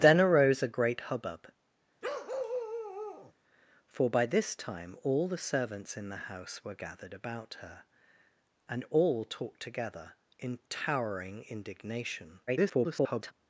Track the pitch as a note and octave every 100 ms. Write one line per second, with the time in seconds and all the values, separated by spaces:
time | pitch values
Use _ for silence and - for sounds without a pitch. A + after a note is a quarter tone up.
0 | D3+ E3 F#3 D#3+ C3+ C3+ B2+ A#2+ A#2+ A#2+
1 | - B2+ F#2+ E2 - _ _ _ _ _
2 | B4+ C#5 - C5 A4+ B4 A4 A#4 G#4+ G4
3 | G#4+ D#4+ - _ _ _ _ _ _ -
4 | B2+ A#2+ B2 G3 G#3+ - - F2+ F2 -
5 | C#3 C3+ F3+ F3+ - C#3 A#2+ G2+ G2 -
6 | G2+ F#2+ - F#2 F#2 - G#2+ G2 E2+ C#2+
7 | F#2 F#2+ - A#2 A2+ - F2 F2+ _ _
8 | _ _ _ _ _ _ - A#2+ - D3+
9 | D#3 A#2 A2 - B2 _ - A#2 A2+ E2+
10 | D#2+ - _ _ B2+ B2 _ - - C#3
11 | A2 F#2+ F#2 G#2 - A2 G2+ F#2+ G#2 A#2
12 | A#2+ - D#2 F2+ - C3 G3 - C#3+ -
13 | C#3 A#2 - _